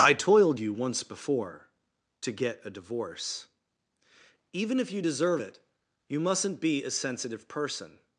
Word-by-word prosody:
I 140 - +11
toiled 185 - +7
you 110 -1 -2
once 125 +3 -1
before, - - -4 0.5
to - - -2
get 120 -4 -3
a 105 - -10
divorce, 105 +4 -6 1.1
even 225 +8 0
if 240 - -2
you 200 -1 -3
deserve 165 0 +2
it, - - -10 0.5
you 145 - -2
mustn't 190 +2 +1
be 150 -4 +1
a - - -5
sensitive 120 -4 -3
person. 145 -2 -5
145 Hz, 145 wpm, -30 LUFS, 120-185 Hz, 1.1 s, I